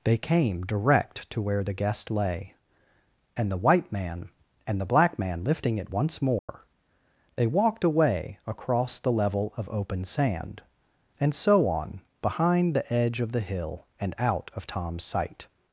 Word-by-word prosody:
They 115 +1 +4
came 115 - +1
direct 110 +9 +2
to 115 - -4
where 100 -1 -1
the 100 0 -4
guest 105 +2 -1
lay, 100 -6 -3 0.8
and 110 -5 -1
the 95 - -2
white 170 - +4
man 90 -4 -6 0.4
and 100 -3 -2
the - - -3
black 165 - +4
man 90 -3 -3
lifting 130 -7 0
it 100 - -8
once 155 0 0
more, 125 -6 -2 0.7
they 120 - +3
walked 210 - +2
away 145 - +2
across 125 +3 -1
the 125 - 0
level 105 -1 0
of 110 -4 -6
open 100 -3 -4
sand, 100 - 0 0.6
and 145 +1 +3
so 195 - +5
on 90 +4 -4 0.2
behind 175 +1 +2
the - - -1
edge 120 0 +1
of 115 -2 -2
the 120 -1 -1
hill 90 -5 -7
and - - -4
out - - -1
of - - -9
Tom's 85 0 -2
sight. - - 0
110 Hz, 165 wpm, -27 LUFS, 95-140 Hz, 0.8 s, so